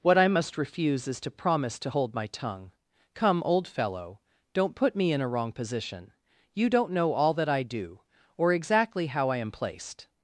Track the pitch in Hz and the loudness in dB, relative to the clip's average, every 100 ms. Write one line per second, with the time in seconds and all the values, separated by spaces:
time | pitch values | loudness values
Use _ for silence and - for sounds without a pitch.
0 | 175 180 185 180 - - 143 - 156 135 | 6 6 6 4 0 -4 -6 0 0 0
1 | 135 120 135 - 185 160 127 - 135 139 | -2 -6 -8 -4 0 0 0 -6 -4 -2
2 | 123 113 107 - 120 95 92 _ _ _ | -2 -4 -8 -6 -8 -8 -14 _ _ _
3 | _ - 214 175 - 180 180 - 110 92 | _ 0 2 2 2 0 0 -4 -4 -4
4 | 87 101 _ _ _ - 190 - 254 196 | -10 -16 _ _ _ -2 -2 0 0 2
5 | 180 143 131 120 117 - 110 117 - 92 | 0 2 0 -2 -2 -6 -6 -6 -6 -12
6 | 90 _ _ _ _ 196 240 240 214 180 | -16 _ _ _ _ -2 2 2 2 0
7 | 170 123 151 160 151 139 123 117 87 90 | 0 4 2 2 0 0 -2 -6 -6 -12
8 | _ _ _ - 170 175 156 214 226 185 | _ _ _ 0 2 2 2 2 2 -2
9 | 160 143 135 127 110 - 104 - - - | -2 0 0 0 -4 -4 -6 -6 -16 -18
10 | - _ | -20 _